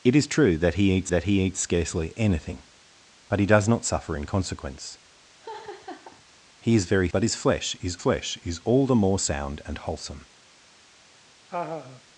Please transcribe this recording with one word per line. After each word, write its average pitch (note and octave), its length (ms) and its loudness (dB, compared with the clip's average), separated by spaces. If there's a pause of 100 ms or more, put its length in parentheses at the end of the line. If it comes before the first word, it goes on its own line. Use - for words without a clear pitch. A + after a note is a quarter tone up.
It B2 120 4
is D3 100 6
true G2+ 320 4
that E2 160 2
he F#2+ 200 4
eats F#2 180 0
that F2 160 0
he G2 200 2
eats F#2+ 180 -2
scarcely E2+ 580 -2
anything, E2+ 460 -2 (640)
but G2+ 120 0
he G2+ 60 4
does G#2 220 6
not A#2 180 2
suffer D#2+ 320 -4
in D2 80 -6
consequence. D2+ 760 -6 (1600)
He A#2 140 2
is G#2 100 4
very F#2 280 2
but G2 120 0
his A2+ 120 -2
flesh - 460 -2
is F2+ 160 -6
flesh - 480 -2
is E2+ 200 -8
all C3 220 2
the B2+ 80 0
more G2 240 2
sound C#2+ 480 -4
and C#2+ 100 -10
wholesome. D2+ 500 -12 (1900)